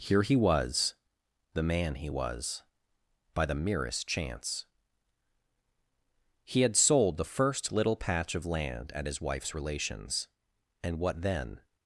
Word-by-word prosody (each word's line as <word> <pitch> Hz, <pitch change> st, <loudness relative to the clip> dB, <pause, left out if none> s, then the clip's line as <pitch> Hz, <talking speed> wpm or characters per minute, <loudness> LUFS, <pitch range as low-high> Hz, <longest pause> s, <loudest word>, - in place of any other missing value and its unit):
Here 100 Hz, -2 st, +4 dB
he 135 Hz, -, +4 dB
was, 80 Hz, -, +3 dB, 0.6 s
the 80 Hz, -, -1 dB
man 85 Hz, -1 st, 0 dB
he 70 Hz, +3 st, -8 dB
was, 65 Hz, -4 st, -4 dB, 0.7 s
by 80 Hz, -, +2 dB
the 75 Hz, -, -2 dB
merest 90 Hz, +8 st, -2 dB
chance. -, -, -4 dB, 1.8 s
He 130 Hz, -, +1 dB
had 120 Hz, -5 st, +4 dB
sold 130 Hz, -, +8 dB
the -, -, -2 dB
first 135 Hz, +1 st, 0 dB
little 110 Hz, +1 st, +2 dB
patch 85 Hz, -5 st, -2 dB
of -, -, -5 dB
land 75 Hz, -7 st, -4 dB
at 75 Hz, 0 st, -5 dB
his 70 Hz, 0 st, -5 dB
wife's 70 Hz, +3 st, -4 dB
relations, 75 Hz, -1 st, -3 dB, 0.5 s
and 85 Hz, -2 st, -4 dB
what 85 Hz, -1 st, -2 dB
then? 95 Hz, -11 st, -3 dB
85 Hz, 135 wpm, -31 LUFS, 75-100 Hz, 1.8 s, sold